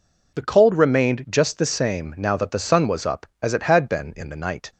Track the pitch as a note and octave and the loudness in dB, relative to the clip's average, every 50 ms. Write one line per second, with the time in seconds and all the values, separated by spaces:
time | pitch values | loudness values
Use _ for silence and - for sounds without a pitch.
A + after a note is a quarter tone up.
0 | _ _ _ _ _ _ _ D3+ - - - G3+ G#3+ A3+ G3 D#3+ D#3 C#3 B2+ C3+ | _ _ _ _ _ _ _ -10 -10 2 6 6 6 6 6 4 4 4 4 2
1 | B2+ B2 B2+ A#2+ C3 - - C#3 - - - - E3 - - - C3 A2+ G2 F2 | 2 2 0 -2 -6 -2 0 0 2 0 0 -4 -4 -4 -2 -2 -2 -2 -2 -6
2 | E2 D#2 D#2 F2+ G2 G#2 G2+ F#2+ G2+ F#2 - G2 - - E3 E3+ D#3 G#2+ F2+ E2 | -8 -10 -8 -4 -2 -2 0 0 -2 -4 -4 -6 0 2 2 2 2 0 -2 -4
3 | - D#2+ C#2 - - _ _ _ - A#2 A#2 A#2 - - E3 F3 C#3+ - - D2+ | -4 -6 -6 -6 -10 _ _ _ -6 -4 -4 -4 0 2 2 2 2 0 -6 -6
4 | C#2+ C#2+ - - D#2 C#2 D2+ D2+ D#2+ F#2 E2+ C2+ - - _ | -6 -10 -14 -14 -14 -12 -12 -8 -8 -8 -8 -8 -14 -18 _